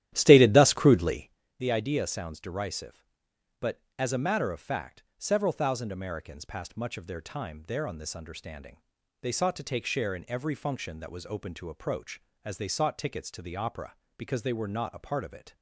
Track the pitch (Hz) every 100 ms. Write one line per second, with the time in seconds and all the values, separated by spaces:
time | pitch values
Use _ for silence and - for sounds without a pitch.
0 | _ - - 139 120 113 139 - 147 107
1 | 82 - - _ _ _ 127 113 113 147
2 | 92 - 85 80 95 90 101 - - -
3 | _ _ _ _ _ _ 120 - _ -
4 | 131 127 156 208 117 82 - 127 64 -
5 | _ _ - 208 202 - 139 123 117 95
6 | 95 80 - 71 - 98 87 - 120 -
7 | 87 85 - 147 101 78 78 123 143 80
8 | 78 85 82 80 90 76 69 - _ _
9 | _ _ 127 117 180 175 143 123 - 135
10 | 107 92 - 123 151 135 147 131 - 80
11 | 80 90 85 104 98 80 87 78 - 101
12 | - - _ _ 107 98 101 - 156 -
13 | - 87 - - 87 87 113 - 71 -
14 | _ - 117 127 127 113 104 107 117 -
15 | - 143 90 - - _